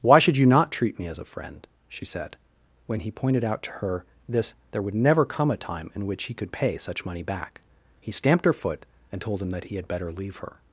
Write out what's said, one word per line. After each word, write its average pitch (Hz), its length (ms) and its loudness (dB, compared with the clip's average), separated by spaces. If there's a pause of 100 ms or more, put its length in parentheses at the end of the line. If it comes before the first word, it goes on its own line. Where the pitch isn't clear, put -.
"Why 135 180 10
should 151 180 4
you 135 80 6
not 131 260 8
treat - 280 -2
me 87 80 -6
as 80 120 -8
a 87 60 -12
friend?" 76 420 -14 (200)
she - 180 -14
said. - 320 -6 (500)
When 110 140 -4
he 107 100 -8
pointed 131 320 0
out 110 200 -2
to - 80 -10
her 92 340 -4 (220)
this 117 280 -2 (160)
there 107 100 -4
would 98 140 -4
never 143 300 4
come 147 260 0
a 110 60 -2
time 80 380 -8
in 101 100 -6
which 98 200 -6
he - 80 -10
could 98 180 -8
pay 101 260 -2
such - 280 -8
money 87 180 -8
back, - 380 -8 (400)
he 107 120 -8
stamped - 320 2
her 165 80 4
foot - 340 -6 (240)
and - 100 -8
told 101 220 -4
him 92 80 -4
that 90 140 -6
he 101 120 -8
had 90 120 -8
better 87 240 -6
leave 98 260 -10
her. - 220 -14 (120)